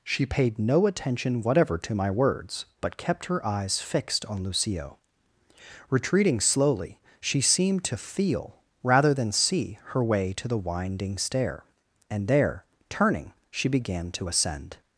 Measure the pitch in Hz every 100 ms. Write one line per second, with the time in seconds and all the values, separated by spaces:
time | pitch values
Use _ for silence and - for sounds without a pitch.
0 | - - 135 - 127 110 110 151 202 185
1 | 139 120 131 123 110 147 156 82 - 107
2 | 98 98 135 - 90 - - _ - -
3 | - 170 - 180 110 101 98 - - 151
4 | - - - 101 95 90 113 90 69 -
5 | _ _ _ _ _ _ - - - 131
6 | - 185 196 113 - 135 143 107 82 -
7 | _ _ - 139 127 - 185 190 - -
8 | - - 196 110 - - _ _ 123 127
9 | 147 135 113 - - 185 107 - - 131
10 | 117 104 92 92 120 117 87 87 92 95
11 | 98 98 - 131 117 - _ _ _ _
12 | _ 107 98 143 104 85 _ _ _ -
13 | 208 110 98 _ _ - 131 135 113 87
14 | 87 - 90 - 92 73 78 - _